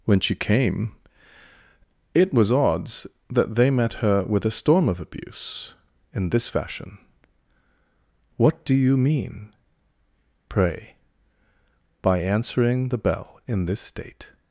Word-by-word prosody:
When 100 -3 +5
she 95 - 0
came 110 -1 0 1.2
it 185 +3 +4
was 115 -3 +4
odds 135 +3 +1 0.2
that 110 - 0
they 120 +3 +5
met 120 -4 +1
her 100 -4 +2
with 100 +2 -1
a 110 - +2
storm 160 +9 +3
of 90 - -3
abuse, 80 - -9 0.4
in 95 -3 -3
this 120 +3 +2
fashion: - - -6 1.4
'What 160 +1 +2
do 135 - +2
you 135 0 +4
mean, 125 -6 -1 1.0
pray, - - -1 1.1
by 95 -1 +3
answering 120 +7 0
the 125 - -1
bell 110 - -3
in 100 -7 -2
this 95 +3 -3
state? - - -12
115 Hz, 125 wpm, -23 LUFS, 100-130 Hz, 1.4 s, When